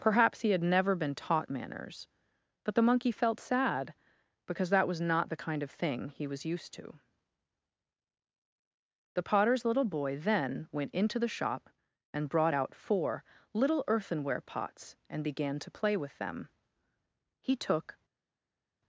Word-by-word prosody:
Perhaps 230 +1 +5
he 220 - +3
had 185 -4 +3
never 185 +3 +4
been 150 -5 -1
taught 160 +3 0
manners, 135 -2 -8 0.6
but 210 - -2
the 230 - +5
Monkey 245 +1 +5
felt 225 0 +1
sad, 255 +1 0 0.5
because 185 -2 -2
that 195 -1 +6
was 180 -2 -2
not 170 0 +2
the 160 - -4
kind 155 -1 -3
of 145 - -4
thing 140 -4 -3
he 145 +1 -7
was 140 -1 -6
used 165 0 -5
to. - - -13 2.2
The 180 - 0
Potter's 215 +6 +4
little 245 +4 +3
Boy 145 -8 -2
then 155 -5 0
went 145 -2 -3
into 210 +5 +1
the 235 - +2
shop, - - -3 0.4
and 150 0 -2
brought 160 +1 +3
out 135 -2 0
four 200 -6 -1 0.3
little 275 +8 +3
earthenware 175 -10 0
pots, - - -8
and 150 - -4
began 145 -1 -2
to - - -11
play 210 -1 +1
with 145 -6 -7
them. - - -6 0.9
He 265 0 +1
took 155 -8 -2
175 Hz, 155 wpm, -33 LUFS, 150-220 Hz, 2.2 s, that